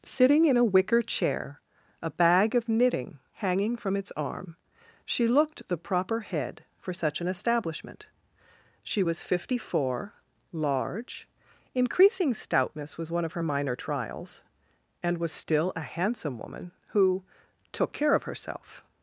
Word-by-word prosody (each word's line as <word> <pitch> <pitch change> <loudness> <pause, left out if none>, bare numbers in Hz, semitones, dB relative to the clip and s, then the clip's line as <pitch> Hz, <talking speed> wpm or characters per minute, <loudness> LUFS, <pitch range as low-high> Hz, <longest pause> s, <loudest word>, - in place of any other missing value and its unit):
Sitting 290 +5 +5
in 270 -6 +5
a 240 - +6
wicker 215 +3 +4
chair, 230 - -2 0.4
a - - -2
bag 180 +6 +4
of 240 -1 +2
knitting 225 - +1
hanging 200 +3 0
from 200 -4 -2
its 195 0 -4
arm, 160 +3 -5 0.5
she 235 - +1
looked 300 +6 +2
the 175 - -1
proper 185 +6 -1
head 160 - -5 0.2
for 185 - -6
such 160 -3 -2
an 175 - -2
establishment. 225 - -2 0.7
She 200 - 0
was 165 -2 -1
fifty 185 +8 -1
four, 135 - -2 0.4
large, 155 - -3 0.5
increasing 350 - +5
stoutness 150 - -2
was 165 0 -6
one 170 0 0
of 160 - -9
her 170 - -3
minor 140 -5 -1
trials, - - -6 0.6
and 175 0 +1
was 170 -1 -2
still 160 +3 0
a 165 - -4
handsome 165 - -3
woman 175 - -10 0.2
who 190 -2 +3 0.5
"took - - 0
care 295 0 +3
of - - +1
herself." - - -8
185 Hz, 145 wpm, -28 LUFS, 165-235 Hz, 0.7 s, a